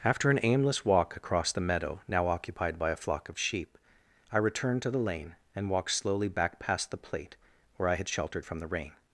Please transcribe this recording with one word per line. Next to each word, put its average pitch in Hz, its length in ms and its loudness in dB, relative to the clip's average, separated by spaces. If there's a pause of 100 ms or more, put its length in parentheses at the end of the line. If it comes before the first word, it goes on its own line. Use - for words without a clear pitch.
After 131 280 4
an 139 100 4
aimless 135 420 2
walk 95 320 4
across - 360 0
the - 100 -4
meadow, 87 480 -2
now 87 220 2
occupied 85 500 -4
by 80 120 0
a 82 60 0
flock - 300 -4
of - 100 -12
sheep, - 400 -4 (540)
I 110 60 0
returned 123 460 2
to 127 80 -2
the 131 60 -2
lane 82 380 -4 (220)
and 98 120 -4
walked 92 220 0
slowly 101 380 0
back 87 280 -2
past - 340 -4
the - 60 -6
plate - 380 -10 (400)
where 92 140 2
I 90 60 4
had 87 140 -2
sheltered 78 380 -4
from 82 160 -8
the 80 80 -8
rain. 80 240 -4 (240)